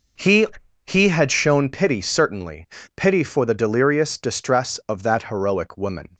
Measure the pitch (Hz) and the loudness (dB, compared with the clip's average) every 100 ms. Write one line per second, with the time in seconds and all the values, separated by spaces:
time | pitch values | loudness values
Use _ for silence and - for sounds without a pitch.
0 | _ - 185 208 214 - _ _ - 190 | _ -4 2 4 2 -4 _ _ -2 2
1 | 202 165 139 - 151 143 143 - 185 113 | 4 4 2 2 2 2 0 -2 -2 0
2 | - - 147 101 87 78 82 - - - | -2 0 0 -2 -10 -14 -20 -20 -20 0
3 | 196 190 139 143 117 104 113 117 139 147 | 2 2 0 0 0 0 0 2 2 2
4 | 151 - 127 - - 127 127 - - 101 | -2 -4 -6 -6 0 0 0 -10 -8 -4
5 | 110 113 - 104 98 98 85 - 98 87 | 0 -2 -2 -4 -2 -2 -4 -6 -6 -6
6 | 71 | -12